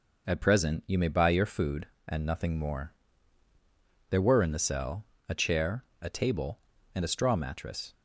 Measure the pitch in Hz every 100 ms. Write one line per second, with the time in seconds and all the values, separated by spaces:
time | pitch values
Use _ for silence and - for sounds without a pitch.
0 | _ _ - 87 - 104 80 80 - 92
1 | 85 78 85 87 101 - 78 71 - _
2 | - 78 78 78 85 80 73 71 76 _
3 | _ _ _ _ _ _ _ _ _ _
4 | _ 95 95 131 85 78 - 69 64 92
5 | - _ - - - 82 80 117 _ _
6 | 87 - 123 92 69 104 _ _ _ 92
7 | 85 - 127 101 67 - - - - _